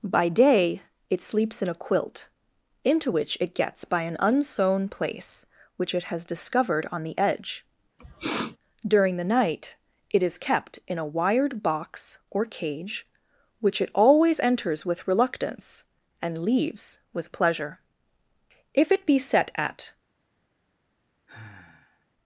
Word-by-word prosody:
By 175 -4 +2
day 195 -4 +5 0.3
it 185 - +1
sleeps 220 +1 +1
in 195 - -1
a 170 - -5
quilt, - - -3 0.6
into 295 -2 +2
which 150 -5 -1
it 175 0 -2
gets - - -1
by 175 -2 -1
an 165 0 -6
unsewn 195 -5 +2
place - - +1 0.3
which 180 0 -2
it 180 0 -2
has 170 -2 -6
discovered 170 +1 +1
on 175 -2 -6
the 160 0 -9
edge; 200 +1 -2 1.2
during 200 -3 +4
the 175 - -4
night 235 +8 0 0.3
it 200 -3 +2
is 175 -1 +3
kept - - -2
in 180 -2 -5
a 160 - -4
wired 210 - 0
box 155 0 -2
or 200 +2 -1
cage, 180 -2 -7 0.5
which 200 -2 +1
it - - -2
always 300 - +6
enters 195 -11 0
with 175 -1 -4
reluctance 235 +7 0 0.4
and 165 -1 -5
leaves 225 0 0
with 170 -1 -7
pleasure. 165 -1 -1 0.9
If 300 +5 +3
it 390 0 +3
be 285 -3 +4
set 265 - +4
at - - -4
190 Hz, 130 wpm, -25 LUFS, 170-240 Hz, 1.2 s, always